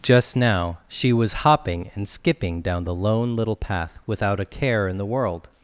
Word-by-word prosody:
Just 125 -1 +6
now 95 -9 +2
she 125 - +1
was 115 -5 +1
hopping 95 - +3
and 100 -1 -6
skipping 100 - -1
down 85 -1 -3
the 90 - -3
Lone 110 +6 0
Little 110 -1 -1
Path 90 -6 -6
without 100 -2 -1
a 100 - -3
care 115 -7 0
in 95 - -5
the 100 - -5
world. 100 -8 -3
100 Hz, 190 wpm, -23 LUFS, 90-120 Hz, -, Just